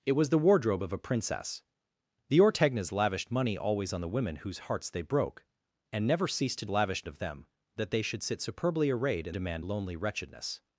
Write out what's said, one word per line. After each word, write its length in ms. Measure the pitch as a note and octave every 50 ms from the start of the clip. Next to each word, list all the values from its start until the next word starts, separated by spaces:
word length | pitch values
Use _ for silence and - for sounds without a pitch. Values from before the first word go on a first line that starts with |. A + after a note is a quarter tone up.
| _
It 100 | C3+ C3+
was 160 | C#3+ D#3 C3+
the 100 | E3 D#3
wardrobe 420 | D3+ F#3 G3+ E3+ A#2+ A2+ G2 F2+
of 100 | G2 F2
a 60 | F#2+
princess. 640 | F2 - - C3 A#2 - - D#2 G1+ - - - - _ _ _ _ _ _ _ _ _ _ _ _ _ _
The 100 | C3+ E3
Ortegnas 520 | G3 G#3+ - - E3 D3 B2+ A2 F#2 E2+
lavished 380 | G2 G2 G#2 G#2 F#2+ F#2 - -
money 260 | A#2 B2+ C3 A#2 G2+
always 380 | - - G#2 G#2+ G2+ G2 F2+ G#2
on 80 | F2
the 60 | F2
women 300 | E2+ G2 C3 C3 F2+ D#2
whose 280 | D2 - G2+ F2 - -
hearts 240 | - A2 F#2 - -
they 140 | - F2+ E2
broke; 420 | - C3+ D3 G#2 - _ - _ _ _ _ _ _ _ _ _ _
and 160 | - G#2+ G#2+
never 200 | A#2+ D#3+ E3+ F#3+
ceased 300 | - - - C#3+ B2 -
to 80 | - A#2 G2+
lavished 380 | G2 G#2 G#2+ F#2+ F#2 - - E2+
of 100 | D2 -
them 260 | G2+ E2 D2 C#2+ D2 _ _ _ _ _ _
that 140 | - G#2+ -
they 100 | - A2
should 220 | A2 - - G2+
sit 180 | - - A#2+ -
superbly 480 | - - - - - F3 E3 D#3+ D3+ C#3+
arrayed 380 | B2+ A2+ B2+ C#3 A2 E2+ D#2
in 100 | E2+
demand 340 | E2+ G2 F2+ F2 E2 E2
lonely 340 | D#2 F#2 G2+ G#2 G2 F#2 F2
wretchedness. 640 | D#2+ F#2+ G#2+ - - - C2+ B1 A#1+ - - - - _ _ _